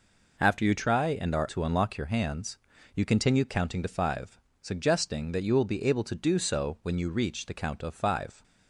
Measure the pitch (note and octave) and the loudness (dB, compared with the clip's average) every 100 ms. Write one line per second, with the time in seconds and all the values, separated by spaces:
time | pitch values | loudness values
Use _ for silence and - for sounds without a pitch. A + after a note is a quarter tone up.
0 | _ _ _ _ G2 - G#2 G#2 - A#2+ | _ _ _ _ 0 4 2 2 2 2
1 | D#3+ D3 F2 D#2 D#2 - D#2+ E2+ G#2 - | 0 -2 0 0 0 -2 0 2 0 -2
2 | D#2 A2+ E2+ D2+ G#2 - _ - - - | -4 -2 -2 -4 -8 -12 _ -20 -10 -4
3 | G#2 A2 C3 C3 C3+ G2 F2 F#2 E2 - | 2 4 4 2 2 -2 -2 -2 -4 0
4 | E2+ C2 B1+ _ _ _ - F#2 C#3+ E3+ | 0 -2 -8 _ _ _ -8 -2 2 2
5 | - D2+ D#2+ F2+ G2 C3 G#2+ G#2 B2+ B2 | 0 -4 -2 -2 2 2 2 0 0 0
6 | A2 E2 D#3 F3+ - D2+ C#2+ D#2+ F2 F2 | -2 -2 0 0 0 -2 -2 -4 -4 -2
7 | F2 F#2 G#2+ - - - D#2+ D2 D#2+ - | 0 0 -2 -4 -10 -6 -6 -4 -8 -2
8 | G#2 F2+ G1+ - _ _ | 0 0 -4 -14 _ _